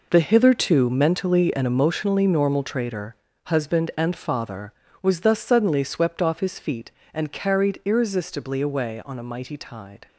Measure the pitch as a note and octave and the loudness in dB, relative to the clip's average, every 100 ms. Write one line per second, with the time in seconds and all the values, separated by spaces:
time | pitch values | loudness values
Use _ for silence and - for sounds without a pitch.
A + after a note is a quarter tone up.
0 | _ E3+ D#3 A3 B3+ B3 - D3+ B2 B2+ | _ 2 4 6 6 4 4 4 4 2
1 | D3 F3+ F#3 F3+ F3 - B2+ B2 D3+ - | 2 2 2 2 2 0 0 2 2 0
2 | G3+ G3 G3 E3 C#3+ C#3 C#3 C3+ A#2+ A2 | 0 2 2 2 2 0 -2 -6 -6 -6
3 | G#2 - _ _ - D#3+ D3 E3 E3 - | -10 -14 _ _ -2 -2 0 -2 0 -2
4 | E3+ - - B2+ A2+ F#2+ G#2 _ _ _ | -2 -2 -4 -4 -4 -8 -12 _ _ _
5 | F#3+ F3 A3 A3 - A#3+ G#3 D3 C3+ - | -2 2 0 0 2 2 4 0 -2 -2
6 | E3+ - E3 D#3+ F#3+ - - A#2 - _ | -2 0 -2 -2 -6 -6 -6 -6 -10 _
7 | _ D#3 D3+ - G3 G3 G3 F#3+ G3+ A3+ | _ -6 -6 -4 -2 2 0 -2 -2 0
8 | A3+ F#3+ - C#3+ C3 C3+ D3 C#3 A#2+ A2+ | 0 -2 -4 -10 -6 -4 -2 -2 -4 -6
9 | - B2+ A#2+ A#2+ B2+ D3 - A#2 G2 G2+ | -10 -10 -8 -8 -8 -10 -12 -14 -14 -18
10 | - | -20